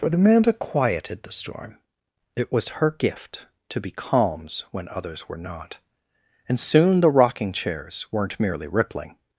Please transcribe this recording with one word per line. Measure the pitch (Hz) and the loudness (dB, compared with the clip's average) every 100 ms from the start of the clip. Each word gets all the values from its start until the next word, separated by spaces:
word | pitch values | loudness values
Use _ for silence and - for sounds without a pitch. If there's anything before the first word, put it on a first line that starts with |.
But | 160 | 0
Amanda | 170 202 226 226 | 4 6 6 4
quieted | 220 - 151 127 85 - 101 | 0 -2 0 2 0 -4 -12
the | - | -8
storm. | - - - 107 - _ _ _ _ _ | -8 -8 -10 -16 -18 _ _ _ _ _
It | - 120 | -6 0
was | 123 - - | 0 -2 0
her | 156 | -2
gift | 156 107 - - - - _ _ | 0 -2 -2 -14 -16 -16 _ _
to | 117 | -8
be | 95 | -8
calms | - - 131 101 78 80 - - | -12 0 2 2 -2 -10 -10 -8
when | 95 87 | -12 -8
others | 95 87 78 - | -10 -10 -12 -12
were | 82 | -12
not, | 90 82 - - _ _ _ _ _ _ - | -10 -12 -14 -20 _ _ _ _ _ _ -4
and | 127 | 0
soon | - 156 175 185 | 4 6 6 4
the | 170 | 6
rocking | 139 123 - 101 | 6 4 2 -6
chairs | 90 101 80 - - - | -4 -6 -6 -8 -10 -6
weren't | 107 98 - | -4 -4 -2
merely | 104 78 76 | -2 -2 -2
rippling. | 98 - 78 71 - _ | -2 -2 -4 -12 -18 _